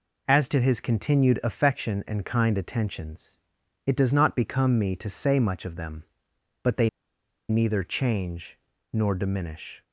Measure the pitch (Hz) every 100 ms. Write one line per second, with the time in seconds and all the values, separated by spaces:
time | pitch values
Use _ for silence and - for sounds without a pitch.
0 | _ _ - 143 139 139 127 120 - 110
1 | - 143 131 123 120 - 143 - - 101
2 | - 107 - 120 113 98 90 120 104 -
3 | 78 78 - - _ _ _ _ - 131
4 | 131 143 147 - 117 131 131 117 98 92
5 | 104 - 143 139 107 90 92 82 80 78
6 | - _ _ _ _ _ 127 - 113 _
7 | _ _ _ _ - 110 113 104 92 -
8 | 131 107 90 85 - _ _ _ _ 110
9 | 104 92 98 98 85 80 - - _